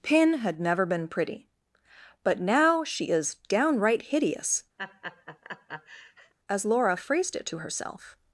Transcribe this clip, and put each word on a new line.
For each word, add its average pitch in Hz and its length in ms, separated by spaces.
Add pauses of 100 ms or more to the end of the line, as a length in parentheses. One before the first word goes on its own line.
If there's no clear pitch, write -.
Pin 320 320
had 196 240
never 175 260
been 170 220
pretty, - 400 (760)
but - 160
now 302 440
she - 260
is 160 260 (120)
"downright 226 560
hideous" - 600 (1900)
as 196 180
Laura 214 300
phrased 339 400
it - 100
to 160 120
herself. - 580 (180)